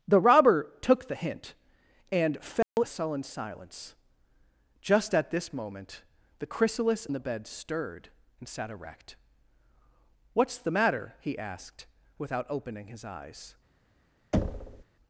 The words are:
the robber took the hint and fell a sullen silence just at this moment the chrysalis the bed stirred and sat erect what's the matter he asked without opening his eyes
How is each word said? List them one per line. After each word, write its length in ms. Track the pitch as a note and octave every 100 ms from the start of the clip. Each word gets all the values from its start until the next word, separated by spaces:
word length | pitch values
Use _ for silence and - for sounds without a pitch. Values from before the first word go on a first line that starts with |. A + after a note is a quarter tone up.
| -
the 120 | F#3+
robber 520 | G#3 C#4+ C4 D#3+ - -
took 260 | - B3+ -
the 80 |
hint 380 | C3+ E3+ - - - _ _ _ _ _
and 320 | F#3 D#3+ C#3+
fell 380 | - - A3+ -
a 60 | A#3
sullen 380 | - D#3+ C#3+
silence 720 | C3+ - A2 - F#2 - - - _ _ _ _ _ _ _ _
just 340 | - G#3 - E3+
at 160 | -
this 200 | E3+ -
moment 500 | C3+ G#2+ G2 G2 - _ _ _ _
the 80 | D3
chrysalis 640 | - A3+ - A3+ A3 -
the 80 | C#3
bed 260 | B2+ A2 A2
stirred 600 | - - D#3+ A#2+ E2+ - _ _ _
and 80 | B2
sat 240 | - A2
erect 460 | G#2 D#2+ - - - _ _ _ _ _ _ _ _ _ _ _
what's 240 | G#3+ C4 -
the 120 | E3+
matter 440 | F3+ A3 B2+ A2 -
he 200 | D#3 -
asked 480 | G#2+ F2+ - - - _ _ _
without 260 | C#3+ B2+ -
opening 380 | D3 B2 G#2 G2+
his 140 | A#2
eyes 520 | A2 F2 D2 - - - _ _ _ _ _ _ _ - - - - - - _